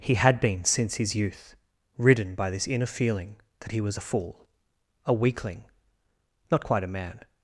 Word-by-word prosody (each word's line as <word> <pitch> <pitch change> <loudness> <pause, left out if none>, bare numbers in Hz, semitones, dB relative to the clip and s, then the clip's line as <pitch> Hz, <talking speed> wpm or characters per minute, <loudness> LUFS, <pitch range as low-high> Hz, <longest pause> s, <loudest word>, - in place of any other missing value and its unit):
He 130 - +3
had 130 -1 +6
been 100 -7 0
since 110 +4 +3
his 115 -3 -1
youth 105 -3 -4 0.4
ridden 120 -6 +5
by 95 0 -3
this 95 +1 -3
inner 125 -2 -1
feeling 115 -5 -2 0.2
that 110 - -13
he 110 - -2
was 105 -1 -3
a - - -9
fool, - - -5 0.6
a - - +4
weakling, 115 -5 -1 0.9
not - - +2
quite - - +1
a 95 +1 -7
man. 90 -2 -9
110 Hz, 180 wpm, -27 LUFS, 95-120 Hz, 0.9 s, had